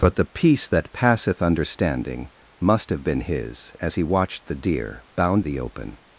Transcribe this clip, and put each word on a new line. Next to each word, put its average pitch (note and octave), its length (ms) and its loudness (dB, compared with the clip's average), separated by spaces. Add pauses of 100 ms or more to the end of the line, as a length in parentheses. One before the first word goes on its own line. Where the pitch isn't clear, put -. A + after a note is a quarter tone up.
But F2+ 140 4
the F2 100 2
peace - 420 2
that - 260 0
passeth A#2 500 2
understanding C#2 880 0 (280)
must G#2+ 300 2
have D2 140 -4
been C#2 180 0
his A#1+ 580 -6
as E2 140 -2
he F2+ 100 0
watched F#2 440 0
the E2 80 -4
deer B1 480 -4 (120)
bound F2+ 300 2
the D2 200 -2
open. A#1 400 -10 (180)